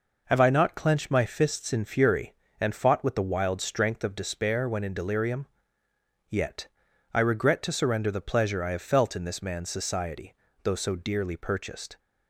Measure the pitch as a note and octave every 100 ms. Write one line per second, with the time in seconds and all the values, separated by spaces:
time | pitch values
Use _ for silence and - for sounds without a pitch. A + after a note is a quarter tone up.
0 | _ _ _ C3 B2+ C#3 F3 - D#3 D3+
1 | - C3+ A2+ - D3+ - - A#2 G2+ -
2 | C3 E2 A#1 _ _ _ A2 - B2+ C#3+
3 | C3+ A2 F#2+ F#2 F#2+ F#2+ - - G#2+ A2+
4 | G#2 G2 F#2+ - G#2+ A#2 B2+ G#2+ G2+ F#2
5 | F2+ G#2+ A#2 B2+ C#3 _ _ _ _ _
6 | _ _ _ G#2 E2+ - - _ _ _
7 | _ A#2 A#2 A2 C3 E3+ - - C3+ A2+
8 | G#2+ G2 - A#2 G#2+ G2 F2 F2+ - C#3
9 | A#2 G2 F2 - G2 F2 F2 F#2+ - F#2
10 | F2 D2+ - _ _ _ G#2 F#2 - F#2
11 | G#2 G#2 F#2 E2 - G2 - - - -
12 | _ _